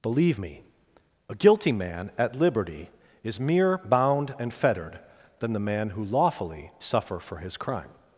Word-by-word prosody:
Believe 145 +4 +2
me 85 -7 -11 0.7
a - - -9
guilty 210 -6 +6
man 90 -1 -6
at 120 +1 0
liberty 100 - 0 0.3
is 115 0 -6
mere 180 +7 +3
bound 135 -1 +2
and 120 -1 -5
fettered 115 - -1 0.4
than 115 -1 -2
the 105 - -2
man 105 +1 -2
who 105 +3 -7
lawfully 80 -6 -1
suffer - - -2
for - - -13
his - - -9
crime.'' - - -7
115 Hz, 155 wpm, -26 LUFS, 100-145 Hz, 0.7 s, guilty